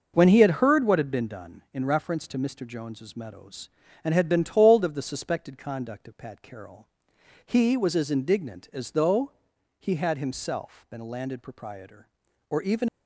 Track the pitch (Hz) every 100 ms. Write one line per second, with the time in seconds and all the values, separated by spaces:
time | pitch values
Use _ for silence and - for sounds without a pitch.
0 | _ 165 180 220 208 156 262 302 233 175
1 | 139 131 110 98 85 87 _ 135 131 151
2 | - 165 - 135 135 - 120 120 113 110
3 | 110 117 113 98 95 - - _ _ -
4 | 165 165 165 170 160 214 220 226 180 147
5 | - 143 - 165 - 135 - 135 117 104
6 | - - 117 101 - 117 95 95 _ _
7 | _ _ _ _ _ 240 233 254 185 170
8 | 143 139 135 202 143 90 - 135 120 151
9 | 160 208 277 _ _ _ _ _ - 170
10 | 170 147 139 - - 127 - - _ 113
11 | 113 120 131 127 - - 110 101 95 104
12 | _ _ _ _ _ 147 190 226 240 _